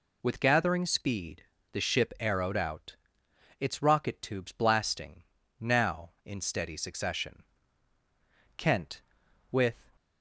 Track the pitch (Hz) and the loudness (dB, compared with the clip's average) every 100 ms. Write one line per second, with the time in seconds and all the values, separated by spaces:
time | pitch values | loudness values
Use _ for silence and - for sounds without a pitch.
0 | _ _ 123 - 131 151 180 180 175 - | _ _ -4 2 4 4 4 0 -2 -2
1 | 139 110 82 78 _ _ _ 104 - 110 | 0 -2 -4 -12 _ _ _ -6 0 2
2 | 92 - 110 95 92 101 82 78 - - | 0 0 -2 0 0 0 -2 -6 -14 -20
3 | _ _ _ _ _ _ 139 - 147 151 | _ _ _ _ _ _ -6 0 4 4
4 | - - - 98 92 - 113 110 - - | 2 -6 -8 -8 -10 2 4 4 0 -6
5 | 73 76 _ _ _ _ 113 123 107 82 | -8 -16 _ _ _ _ 0 2 2 -2
6 | 82 _ - 98 - 98 82 78 - - | -12 _ -10 -8 -6 -4 -6 -8 -10 -4
7 | 95 82 - - - _ _ _ _ _ | -4 -4 -8 -10 -20 _ _ _ _ _
8 | _ _ _ _ _ - 165 113 78 - | _ _ _ _ _ -2 0 0 -2 -14
9 | _ _ _ _ _ 127 123 - _ _ | _ _ _ _ _ 2 2 0 _ _
10 | _ _ | _ _